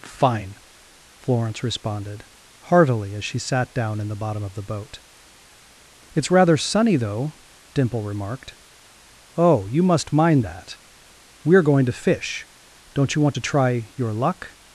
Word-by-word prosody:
"Fine," 110 -7 -1 0.6
Florence 115 -3 -2
responded, 105 -1 -6 0.4
heartily, 125 - +3
as 105 -1 -9
she 125 - -4
sat 125 +1 -2
down 110 -4 -3
in 105 - -6
the 105 - -7
bottom 105 0 -6
of 100 -1 -10
the - - -8
boat. 105 +1 -11 1.2
"It's 155 +1 -1
rather 180 -3 +7
sunny, 210 +4 +3
though," 125 +3 -3 0.4
Dimple 120 -6 -1
remarked. 105 +5 -9 0.8
"Oh, 165 - +4
you 150 - +1
must 170 -6 +2
mind 155 -3 +5
that. - - -13 0.7
We're 185 +5 +7
going 140 -4 +4
to 125 - -1
fish. - - -2 0.5
Don't 140 -2 +1
you 150 - +2
want 145 - +3
to 130 - -4
try 125 -4 0
your 120 -5 -3
luck?" 140 +12 -3
125 Hz, 145 wpm, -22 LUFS, 105-150 Hz, 1.2 s, rather